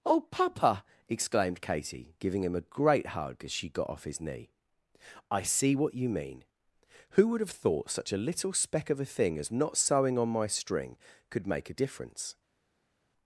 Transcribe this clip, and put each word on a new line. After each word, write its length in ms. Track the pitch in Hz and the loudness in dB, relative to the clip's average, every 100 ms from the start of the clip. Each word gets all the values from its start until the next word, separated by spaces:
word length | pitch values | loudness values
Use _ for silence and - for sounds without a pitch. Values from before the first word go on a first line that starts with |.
"Oh, 160 | - 320 | 4 2
Papa!" 600 | - - 370 359 131 101 - _ _ | 2 0 0 4 4 4 -6 _ _
exclaimed 540 | 113 - 110 92 90 | -4 2 2 2 -2
Katy, 540 | - 80 - 65 62 - | -2 -2 -2 -12 -16 -4
giving 240 | 95 98 | 0 0
him 120 | 90 | 0
a 60 | 87 | 0
great 460 | - - 151 135 - | -4 2 4 4 0
hug 360 | 82 71 62 | -6 -6 -8
as 80 | - | -8
she 180 | - 78 | -8 -6
got 200 | 80 - | -6 -4
off 140 | 73 | -6
his 140 | 76 71 | -8 -8
knee, 320 | 78 62 58 _ _ _ _ _ - - _ | -8 -8 -14 _ _ _ _ _ -20 -20 _
"I 140 | 202 | -2
see 320 | - - 139 | 2 2 2
what 180 | 135 151 | 2 0
you 160 | 123 127 | 0 -2
mean! 360 | 92 69 64 _ _ _ _ _ - _ | -2 -4 -12 _ _ _ _ _ -20 _
Who 160 | - 226 | 4 6
would 120 | 233 | 2
have 100 | 196 | -4
thought 380 | - 107 76 - | 0 0 0 -4
such 220 | - - | -6 -4
a 60 | 98 | -4
little 360 | 123 175 - | -2 -4 -2
speck 360 | - - 156 151 | -2 0 -2 -2
of 100 | 139 | -4
a 60 | |
thing 320 | 135 - 98 78 | -2 0 0 0
as 140 | 73 | -2
not 260 | 117 147 - | 0 0 2
sewing 400 | - 139 135 123 | 4 4 4 2
on 120 | 117 | 2
my 180 | 113 107 | 0 0
string 500 | - - 85 65 60 - - _ | -2 -2 -2 -2 -12 -20 -20 _
could 180 | 117 95 | -6 -2
make 220 | 76 - | -2 -4
a 40 | |
difference? 600 | 78 131 - 58 - - - _ _ _ _ _ _ _ _ | -2 -2 -2 -12 -10 -12 -12 _ _ _ _ _ _ _ _